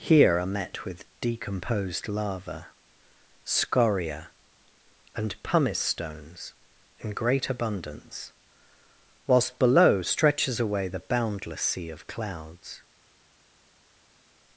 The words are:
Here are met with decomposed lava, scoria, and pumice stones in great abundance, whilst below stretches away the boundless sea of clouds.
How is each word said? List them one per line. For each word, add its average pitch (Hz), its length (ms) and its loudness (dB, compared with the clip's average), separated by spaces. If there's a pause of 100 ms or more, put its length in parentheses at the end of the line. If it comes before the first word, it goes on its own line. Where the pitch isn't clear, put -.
Here 113 360 8
are 90 80 0
met 98 360 -4
with 90 220 -10 (160)
decomposed 101 840 -4
lava, 95 640 -4 (760)
scoria, 90 880 0 (840)
and 110 280 -4
pumice 131 340 2
stones 78 800 -8 (420)
in 107 140 -6
great 123 400 0
abundance, 101 840 -6 (920)
whilst 127 320 4
below 131 420 6
stretches 143 580 0
away 101 280 0
the 90 140 -6
boundless 113 600 -2
sea 85 300 -4
of 78 180 -12
clouds. 87 760 -10 (1700)